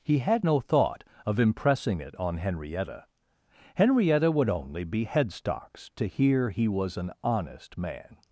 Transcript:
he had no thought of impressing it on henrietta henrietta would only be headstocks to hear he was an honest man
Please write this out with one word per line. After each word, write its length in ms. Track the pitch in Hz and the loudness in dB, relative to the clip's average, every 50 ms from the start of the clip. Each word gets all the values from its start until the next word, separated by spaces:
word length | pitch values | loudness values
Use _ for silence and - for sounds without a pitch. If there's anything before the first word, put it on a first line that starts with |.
| _ | _
he 160 | - 147 139 | 0 0 0
had 260 | 123 180 226 233 | 2 0 0 2
no 180 | 196 165 151 135 | 2 2 2 0
thought 420 | - - - 143 107 60 - - - _ _ - - | 0 2 2 2 2 2 -2 -10 -18 _ _ -8 -4
of 140 | 113 107 107 | -2 2 4
impressing 600 | 120 110 110 - - 143 139 - - 120 98 80 | 4 2 2 2 0 0 0 2 0 -4 -4 -4
it 140 | 69 69 - | -6 -10 -8
on 240 | - 90 87 85 82 | -6 -4 -4 -4 -2
henrietta 680 | 87 98 90 80 76 76 80 90 - 80 62 - - _ _ _ _ _ _ _ _ _ _ _ - - _ | -4 -4 -4 -4 -6 -6 -4 -6 -6 -6 -8 -16 -16 _ _ _ _ _ _ _ _ _ _ _ -20 -12 _
henrietta 540 | - 185 247 269 254 202 165 151 151 160 165 | 2 4 4 4 4 4 4 4 4 4 4
would 200 | 160 147 131 107 | 4 4 2 2
only 340 | 90 82 67 69 73 85 90 | 0 -2 -4 -6 -6 -6 -4
be 220 | 82 82 110 117 | -2 -2 -2 -2
headstocks 840 | - - 156 139 98 - - _ - - 57 - - - - - - _ | 0 0 0 0 0 -4 -6 _ -4 -4 -4 -8 -18 -20 -20 -20 -20 _
to 100 | - 117 | -6 -6
hear 440 | 95 - - 135 135 135 131 127 117 | -4 0 2 2 4 4 2 0 -2
he 180 | 87 101 113 110 | 0 0 0 2
was 300 | 98 95 95 92 - 104 | 2 0 -2 -2 -2 -4
an 120 | 90 90 - _ | -6 -6 -8 _
honest 560 | - 123 117 107 87 65 65 - - - - - | -2 -2 0 0 -2 -6 -10 -16 -18 -14 -8 -6
man 400 | 90 82 67 - - - - _ _ _ | -6 -6 -6 -10 -14 -20 -20 _ _ _